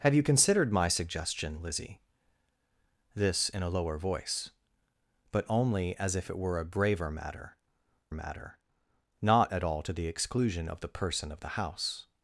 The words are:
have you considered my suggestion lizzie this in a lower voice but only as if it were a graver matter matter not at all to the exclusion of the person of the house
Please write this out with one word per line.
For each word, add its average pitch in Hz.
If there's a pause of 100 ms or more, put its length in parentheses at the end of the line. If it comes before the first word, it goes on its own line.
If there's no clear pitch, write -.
have 143
you 147
considered 147
my 87
suggestion 82
lizzie - (1120)
this 101
in 95
a 87
lower 85
voice - (800)
but 104
only 107
as 95
if 92
it 87
were 92
a 82
graver 90
matter - (560)
matter 78 (640)
not 110
at 90
all 78
to 90
the 82
exclusion 87
of 82
the 85
person 82
of 76
the -
house - (180)